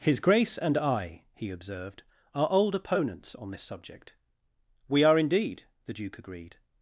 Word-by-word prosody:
"His 150 -5 +2
Grace 215 +3 +4
and 150 -3 +1
I," 105 - -3
he 110 -3 -8
observed, 95 +1 -12 0.3
"are 150 +2 0
old 200 +1 +3
opponents 195 - -3
on 100 - -12
this 95 - -10
subject." - - -14 0.7
"We 145 +2 +4
are 155 +1 +7
indeed," 175 +7 0 0.2
the - - -8
Duke 105 -1 -11
agreed. 85 -3 -16
140 Hz, 160 wpm, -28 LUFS, -, 0.7 s, are